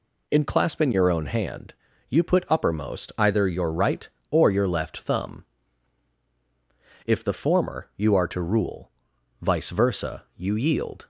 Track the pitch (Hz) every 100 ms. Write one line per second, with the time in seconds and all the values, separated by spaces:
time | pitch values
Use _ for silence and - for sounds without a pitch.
0 | _ _ _ 151 147 160 170 - 147 98
1 | 90 85 73 117 82 55 - _ _ _
2 | _ 147 170 180 - - 87 80 69 58
3 | - - 104 101 98 85 85 80 104 170
4 | - _ _ 160 131 98 98 85 78 -
5 | - 120 - - _ _ _ _ _ _
6 | _ _ _ _ _ _ _ _ _ -
7 | - 110 - - 143 180 - 65 - -
8 | 107 98 90 92 85 110 90 - - _
9 | _ _ _ _ - 85 - 87 123 -
10 | 67 57 _ - 90 107 143 113 - 82